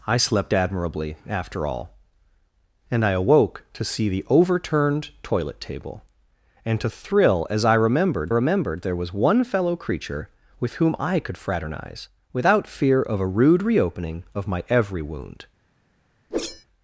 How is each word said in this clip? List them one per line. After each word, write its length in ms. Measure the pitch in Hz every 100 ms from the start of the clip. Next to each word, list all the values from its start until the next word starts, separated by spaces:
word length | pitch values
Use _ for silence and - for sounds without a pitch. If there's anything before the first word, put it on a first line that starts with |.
| -
I 100 | 117
slept 360 | - 104 92
admirably 600 | 98 92 92 85 78 78 78 -
after 400 | 101 - 95 76
all; 280 | 62 - - _ _ _ _ _ _ _ _ _
and 160 | 120
I 60 | 107
awoke 540 | 92 95 147 104 - _
to 100 | -
see 260 | 113 - 107
the 160 | 95 -
overturned 840 | 143 180 175 - 151 147 147 147 -
toilet 400 | - 98 73 -
table, 420 | - 73 - - _ _ _ _ _ _
and 160 | 113 113
to 80 | 113
thrill 560 | - - 202 165 90 -
as 120 | 107
I 120 | 113
remembered 580 | 110 113 135 190 104 78
remembered 560 | 117 131 196 113 82
there 160 | 95 87
was 140 | 87
one 320 | 98 127 226
fellow 320 | 247 196 175 175
creature 520 | - 82 - 73 - _ _ _
with 160 | 123
whom 220 | - 165 -
I 220 | 143 185
could 180 | - 92
fraternize 680 | - 87 78 76 - 50 - _ _
without 340 | 127 160 208 -
fear 340 | - 135 131
of 200 | - 104
a 100 | 95
rude 320 | 95 139 180
reopening 600 | 208 214 90 - 82 82 -
of 140 | 104 98
my 160 | 90 -
every 340 | 123 101 92
wound. 440 | 76 73 52 50 - _ _ _ _ _ _ _ _ - - - _ _